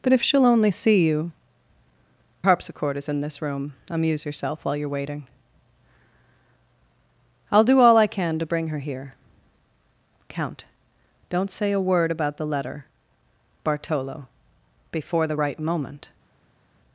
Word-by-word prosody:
But 260 - +3
if 255 - +5
she'll 275 0 +5
only 225 -4 +5
see 200 0 +4
you 160 +1 0 1.1
Harpsichord 140 -1 +1
is 140 +1 -7
in 145 -1 -1
this 145 0 -5
room. 140 -1 -5 0.2
Amuse 160 -2 -1
yourself 150 +1 -2
while - - -1
you're 145 0 -4
waiting. 145 +1 -5 2.3
I'll 210 +1 +7
do 260 +3 +5
all 235 -2 +9
I 215 -1 +7
can 170 -6 -3
to 165 - -2
bring 165 0 -2
her 155 -1 -4
here. 135 -2 -8 1.2
Count - - -7 0.6
Don't 185 +2 -2
say 205 +1 -1
a 200 -1 +1
word 180 -3 +2
about 150 -3 -2
the 155 - -4
letter. 140 -1 -5 0.8
Bartolo 145 -2 -3 0.6
Before 160 +1 -1
the 155 -1 -4
right 150 0 -2
moment? 155 -3 -5
155 Hz, 135 wpm, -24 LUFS, 145-185 Hz, 2.3 s, all